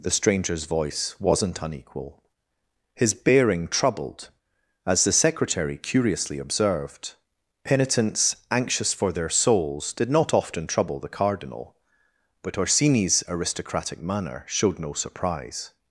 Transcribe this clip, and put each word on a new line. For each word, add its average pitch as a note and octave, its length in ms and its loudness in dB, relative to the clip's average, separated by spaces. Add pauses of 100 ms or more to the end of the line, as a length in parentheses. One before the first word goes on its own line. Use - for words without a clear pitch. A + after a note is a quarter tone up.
The - 80 -2
stranger's F2 560 0
voice D#2 540 -2
wasn't F#2 420 2
unequal, C#2 600 -10 (720)
his A#2 180 2
bearing A2 540 4
troubled, D2+ 640 -2 (540)
as F#2 200 2
the G2 80 2
secretary F#2 640 2
curiously F#2 640 0
observed; C#2+ 760 -2 (500)
penitents C3 720 2 (140)
anxious B2 440 -2
for F#2+ 180 0
their E2 180 -4
souls D#2 640 2
did A#2 160 -2
not D3+ 240 2
often F2+ 320 0
trouble D#2 340 -2
the D2 80 -8
Cardinal, D2 680 -4 (680)
but - 160 -6
Orsini's G#2 680 2
aristocratic - 760 -4
manner E2+ 460 -6
showed F2+ 320 0
no D2+ 140 -6
surprise. - 800 -6 (180)